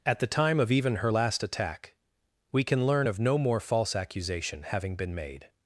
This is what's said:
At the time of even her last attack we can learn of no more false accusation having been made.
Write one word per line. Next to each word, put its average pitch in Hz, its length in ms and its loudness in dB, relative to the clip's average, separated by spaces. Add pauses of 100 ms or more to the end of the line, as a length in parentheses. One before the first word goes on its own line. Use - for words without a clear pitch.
At 123 160 0
the 131 60 2
time 156 340 2
of 117 120 2
even 131 260 2
her 113 140 0
last 110 340 2
attack - 540 -6 (560)
we 135 100 2
can 127 240 2
learn 139 220 2
of 98 120 -2
no 131 200 2
more 120 200 2
false 113 360 0
accusation 87 680 -4
having 95 320 -4
been 87 200 -6
made. 69 340 -10 (160)